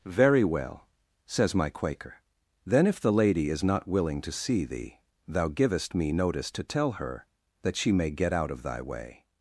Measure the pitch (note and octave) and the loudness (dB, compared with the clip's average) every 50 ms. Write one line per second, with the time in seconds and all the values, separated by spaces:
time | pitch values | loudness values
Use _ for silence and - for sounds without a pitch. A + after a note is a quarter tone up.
0 | _ F#2+ F2 G2+ B2+ C#3 C#3+ C3+ G#2+ E2+ D#2+ C#2+ C2 B1 - - _ _ _ _ | _ -4 4 4 6 6 6 6 4 4 2 -2 -4 -6 -10 -14 _ _ _ _
1 | _ _ _ _ _ - - - A2+ F2+ - F#2+ D#2 D2 - - - D#2+ C#2+ _ | _ _ _ _ _ -6 0 0 0 2 2 0 0 0 -4 -4 -4 -4 -4 _
2 | - - - - _ _ _ _ _ _ _ _ _ F#2 A2+ C3+ F3 G#3 G3 - | -12 -18 -18 -20 _ _ _ _ _ _ _ _ _ 2 4 4 4 4 2 0
3 | - A#2 G#2 A2 G#2+ G#2 F2+ E2 D2+ D2 D#2 D2+ F#2 F#2+ G2 F2+ - - F2+ G2 | 0 2 4 4 4 4 4 2 0 0 -2 0 0 0 0 0 -2 -2 0 0
4 | E2+ D#2+ D2 D2 - D#2+ D2+ - - - B2+ F#2+ D2+ A#1+ B1+ A#1+ A#1 A#1 - _ | 0 0 -2 -4 -6 -8 -8 -8 -4 -2 -2 -2 -2 -4 -6 -10 -10 -12 -16 _
5 | _ _ _ _ _ - D#2 F2+ E2+ D#2+ D2+ - C3 B2+ F#2 E2 - - - F2+ | _ _ _ _ _ -4 -2 -2 -2 0 0 0 0 2 2 -2 -4 -2 -2 -2
6 | D#2+ D2+ D#2 F2 F#2 F2+ D#2 C#2+ C2+ - - - - - - D3 D3+ C#3 A2 - | 0 0 0 0 0 0 -2 -4 -8 -8 -8 -8 -10 -6 -4 -2 -2 -2 -4 -6
7 | - B1 B1 B1+ - _ _ _ _ _ _ _ - F#2+ F2+ - - A2+ G2+ F#2 | -8 -8 -8 -10 -14 _ _ _ _ _ _ _ -4 -4 -4 0 0 2 2 2
8 | E2 D#2 D2 D2+ F2+ F2 F2+ E2+ D#2 C#2+ C#2 B1 B1+ C#2 A#1+ A#1+ B1+ C2+ B1+ A#1 | 2 0 0 0 0 0 2 0 -2 -2 -6 -6 -6 -8 -8 -6 -8 -8 -10 -10
9 | A1+ A#1+ - _ _ _ _ _ | -12 -14 -18 _ _ _ _ _